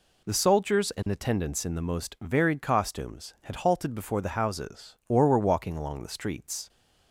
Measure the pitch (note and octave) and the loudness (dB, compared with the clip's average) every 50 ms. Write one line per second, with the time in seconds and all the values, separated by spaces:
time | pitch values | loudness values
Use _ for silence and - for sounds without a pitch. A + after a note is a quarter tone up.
0 | _ _ _ _ _ G#2+ G#2 - - F3+ G3 G#3 G3 - G#3 G3+ G3+ - - - | _ _ _ _ _ -4 -2 2 4 6 6 6 4 2 0 2 2 0 -4 -4
1 | G2+ - G2+ - - B2+ A2+ G2 E2 D2+ D2 - - F2+ E2 E2 E2+ F2 F2 E2+ | -2 -2 -2 -2 0 0 0 2 0 -2 -4 -4 -4 -2 -2 -2 -2 -2 -2 -2
2 | - - - _ - F2 B2 C#3+ E3 E3 D#3 C#3 - - B2+ G#2+ G2 - - - | -4 -8 -12 _ -6 -2 0 2 2 2 0 -2 -2 0 2 2 2 0 -6 -8
3 | C2 A#1+ G#1+ - - - - _ _ - G2 - - F3+ F3+ - - D3 A#2+ G#2+ | -8 -8 -10 -14 -16 -18 -20 _ _ -12 -12 -2 0 0 0 2 -2 -6 -6 -6
4 | F#2+ - A2 G#2 F#2 F#2 - A#2 A2 A2 F#2+ E2 C2 - - - - - - _ | -6 -2 -2 -2 -2 -2 -2 0 -2 -2 -2 -4 -8 -10 -10 -18 -20 -20 -20 _
5 | _ _ A#2 A#2+ D3 D3 C3+ A#2 G#2 F#2+ F2+ E2 - F#2 E2 D#2 D2+ C#2+ D2 C2+ | _ _ 4 6 6 6 6 6 6 4 2 2 0 -4 -6 -4 -4 -6 -6 -8
6 | A#1+ - - - - G#2+ D#2+ - - - - - - - _ _ _ _ _ _ | -8 -10 -12 -6 -6 -6 -6 -6 -8 -10 -10 -10 -10 -14 _ _ _ _ _ _
7 | _ _ | _ _